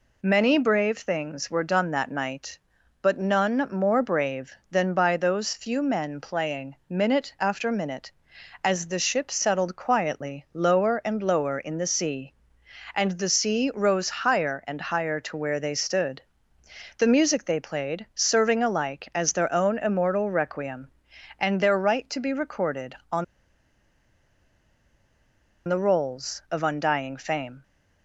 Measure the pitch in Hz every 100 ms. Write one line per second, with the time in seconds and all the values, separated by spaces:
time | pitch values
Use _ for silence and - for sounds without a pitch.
0 | _ _ 190 202 226 302 233 208 208 220
1 | - 165 151 147 - 165 165 185 180 143
2 | 127 143 131 135 - - _ _ _ _
3 | 196 190 190 196 202 247 277 190 196 240
4 | 240 165 139 131 131 - _ 185 185 180
5 | 175 175 180 196 214 - 226 254 285 196
6 | 151 147 - 175 156 139 135 139 _ 180
7 | 214 269 - _ 190 202 233 220 151 131
8 | - _ _ - - - 185 185 170 180
9 | - 254 285 - 214 190 180 - - 247
10 | 160 - 143 139 _ 165 175 185 208 233
11 | - 214 190 170 143 139 - 160 175 -
12 | 160 135 135 _ _ _ _ - - -
13 | 196 180 190 - 220 220 269 208 202 190
14 | 185 - 247 247 151 135 - 147 - 170
15 | 165 151 - 156 151 147 147 147 - 190
16 | 151 131 _ _ _ _ _ - - -
17 | 233 262 311 277 - 160 - 151 139 170
18 | 220 - - 226 220 226 233 180 143 139
19 | - 175 165 - 170 175 190 226 214 196
20 | 180 196 208 175 151 - 139 131 135 _
21 | _ - - - 190 196 202 196 196 247
22 | - 269 269 269 302 - 170 135 127 -
23 | _ - - _ _ _ _ _ _ _
24 | _ _ _ _ _ _ _ _ _ _
25 | _ _ _ _ _ _ 170 180 202 180
26 | 135 127 - - _ 165 156 147 156 143
27 | 135 135 - 156 127 131 _ _ _ _